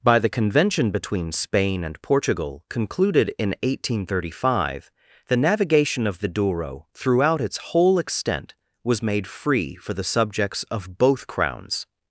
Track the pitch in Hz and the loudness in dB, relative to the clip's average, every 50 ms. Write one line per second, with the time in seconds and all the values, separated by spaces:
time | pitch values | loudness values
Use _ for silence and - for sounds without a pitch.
0 | - 123 117 117 107 110 - 123 110 104 98 139 180 208 - - 135 107 92 101 | 6 6 4 6 4 2 0 0 0 2 4 2 2 2 0 0 0 0 0 -2
1 | - - 104 92 85 82 78 - - _ - 101 98 98 95 90 85 78 78 - | -4 -2 -4 -2 -2 -4 -4 -6 -4 _ 0 2 2 2 0 -2 -4 -6 -8 -10
2 | - - 143 139 - - 104 82 80 71 69 71 _ _ - 120 110 - - - | 0 0 0 2 2 0 -2 -2 -2 -6 -8 -12 _ _ -4 -4 -4 -4 0 0
3 | 185 202 175 147 113 85 - - 110 101 90 _ - 127 135 - - - 120 107 | 0 4 4 2 2 2 -2 -2 -2 -2 -2 _ -2 -2 -2 -2 -4 -4 -2 -2
4 | 95 - 98 92 85 82 - - - 131 123 104 80 69 67 - - _ _ _ | -2 -2 -2 -2 -2 -4 -8 -2 -2 0 0 0 0 -2 -4 -8 -12 _ _ _
5 | _ _ _ _ _ - 127 120 131 170 208 208 202 147 156 151 147 - - 127 | _ _ _ _ _ -2 0 2 2 2 2 0 2 4 4 4 4 2 -2 -2
6 | 113 107 90 - 104 98 85 104 101 98 90 85 80 71 67 67 - _ _ - | -2 -2 -2 -2 -4 -2 0 0 0 0 0 -2 -4 -6 -8 -12 -14 _ _ -4
7 | - 131 123 123 139 156 165 151 117 101 - - - - - 170 175 185 190 180 | 0 2 4 4 4 2 2 0 -2 -4 -6 -8 -12 0 2 4 4 6 4 2
8 | - - - - - - 90 71 - - - _ _ _ _ _ _ 120 120 104 | 0 -2 -6 -4 -2 -2 -2 -4 -6 -12 -20 _ _ _ _ _ _ 0 0 0
9 | 117 107 104 104 98 - - - - 147 139 113 80 67 - - - - 101 90 | 0 0 0 0 -2 -4 -14 -6 0 0 2 2 0 -2 -8 -10 -8 -6 -4 -4
10 | 92 - - 120 113 107 104 - 101 98 - - - _ 113 107 90 92 90 _ | -4 -2 0 0 0 0 0 -2 -2 -2 -4 -8 -8 _ -8 -8 -8 -10 0 _
11 | 123 135 139 127 - - - - 85 71 62 53 50 50 - - - _ _ _ | 2 2 2 0 -4 -8 -2 -2 -2 -2 -2 -8 -8 -8 -8 -8 -8 _ _ _
12 | _ _ | _ _